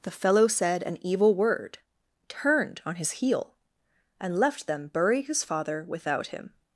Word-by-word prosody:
The 190 - -8
fellow 195 +4 +5
said 180 -5 +1
an 170 - -6
evil 200 +4 +4
word, 210 +4 -1 0.5
turned 305 - 0
on 155 - -5
his 160 -3 -2
heel, 385 - -2 0.6
and 185 -1 -4
left 285 -6 +1
them 150 -2 -5
bury 180 - +2
his 295 +1 -1
father 155 - -4
without 155 -4 -4
him. - - -13
190 Hz, 160 wpm, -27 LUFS, 165-255 Hz, 0.6 s, fellow